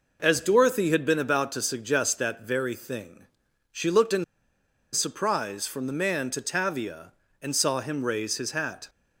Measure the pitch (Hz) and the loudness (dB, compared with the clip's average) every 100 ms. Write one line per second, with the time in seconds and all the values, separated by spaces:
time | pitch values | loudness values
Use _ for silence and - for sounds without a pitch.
0 | _ _ 156 160 - 214 254 233 170 160 | _ _ 2 4 4 6 6 4 2 2
1 | 143 156 131 143 135 131 - 123 110 143 | 2 0 2 0 0 -4 -4 -6 0 2
2 | 117 - 117 113 107 127 131 113 - 120 | 2 0 -4 -4 -4 -2 -2 -6 -8 -10
3 | 90 85 - _ _ _ _ - 165 190 | -10 -20 -20 _ _ _ _ -4 4 4
4 | 220 190 170 _ _ _ _ _ _ - | 4 0 -2 _ _ _ _ _ _ -4
5 | 151 - 208 175 107 101 - 139 131 143 | -4 -2 0 0 -2 -6 -8 -6 -6 -2
6 | 196 165 127 135 - 175 190 147 104 80 | 0 0 -2 -4 -2 -2 -2 -2 -6 -8
7 | 87 _ _ _ 139 135 151 131 123 151 | -18 _ _ _ -4 0 2 0 -2 -2
8 | 123 110 110 - 117 156 143 95 - _ | -2 -2 -2 -4 -4 -4 -6 -10 -18 _
9 | _ _ | _ _